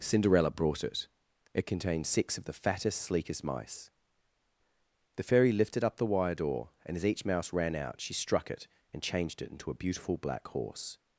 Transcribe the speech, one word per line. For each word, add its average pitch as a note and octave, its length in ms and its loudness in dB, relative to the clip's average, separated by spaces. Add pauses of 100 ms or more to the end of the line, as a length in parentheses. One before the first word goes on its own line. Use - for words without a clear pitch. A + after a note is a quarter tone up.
Cinderella F#2 460 6
brought D2+ 340 0
it; - 240 -6 (460)
it - 140 0
contained E2+ 400 -2
six - 300 0
of - 80 -12
the - 120 -10
fattest, G2 440 -2
sleekest E2+ 420 -2
mice. C2 480 -8 (1200)
The - 80 -6
fairy B2+ 280 6
lifted G#2+ 320 2
up A2+ 140 0
the A#2 100 0
wire F#2 280 2
door, C#2+ 360 -2 (160)
and E2+ 100 -6
as E2+ 100 -2
each - 200 0
mouse F2+ 280 0
ran E2 220 0
out C#2 240 -6
she - 140 -8
struck - 360 -2
it - 180 -8 (260)
and - 80 -8
changed F2 400 -2
it - 100 -10
into - 180 -10
a C2 100 -6
beautiful F2+ 360 -2
black C#2 320 -6
horse. - 520 -6 (180)